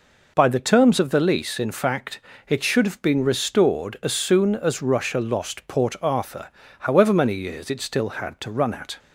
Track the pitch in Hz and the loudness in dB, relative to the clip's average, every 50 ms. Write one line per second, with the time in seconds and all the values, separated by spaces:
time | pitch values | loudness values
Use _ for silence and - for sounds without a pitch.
0 | _ _ _ _ _ _ _ - - 127 123 127 - - 214 233 262 247 202 - | _ _ _ _ _ _ _ 4 4 4 2 0 0 4 4 6 6 6 6 4
1 | 170 135 156 147 156 190 156 85 - - - - 120 110 - - - 131 127 131 | 0 2 2 2 2 2 0 -2 -4 -8 -6 -4 -4 -6 -4 -2 -2 -2 -2 -2
2 | _ - - - _ - - - _ - 151 143 - - - 247 226 202 - _ | _ -12 -16 -16 _ -20 -20 -20 _ -4 -4 -2 -2 0 2 2 2 2 -2 _
3 | - 156 143 139 131 139 131 - - - - 214 185 135 85 73 85 104 120 - | -2 0 0 2 2 0 0 -2 -4 0 2 4 4 4 2 0 -6 -10 -12 -6
4 | - 147 - - - - 185 190 196 202 208 220 - 165 139 - 143 131 131 117 | -6 -4 -4 -4 0 2 2 4 4 2 0 0 -2 -2 -2 -2 0 0 0 0
5 | - - - 131 117 113 120 101 90 - - - _ - - 139 123 117 - - | 0 -2 -4 -4 -2 -2 -2 -4 -4 -6 -12 -12 _ -4 -2 0 0 0 -2 -4
6 | - 156 135 123 101 - - - - - _ - - - - _ - - 131 175 | -2 -2 -2 -2 -4 -6 -12 -14 -16 -16 _ -20 -20 -20 -20 _ -4 2 4 4
7 | 214 214 202 175 139 117 98 95 92 90 78 78 90 - 135 113 - - - 135 | 4 6 4 2 2 0 -2 -4 -6 -8 -10 -10 -8 -8 -8 -8 -8 -6 -4 -4
8 | 113 104 - - - - - _ - 110 104 127 143 120 98 - - - - - | -4 -4 -6 -8 -10 -10 -10 _ -14 -8 -2 -2 -2 -2 -2 -8 -12 -16 -16 -18
9 | _ _ | _ _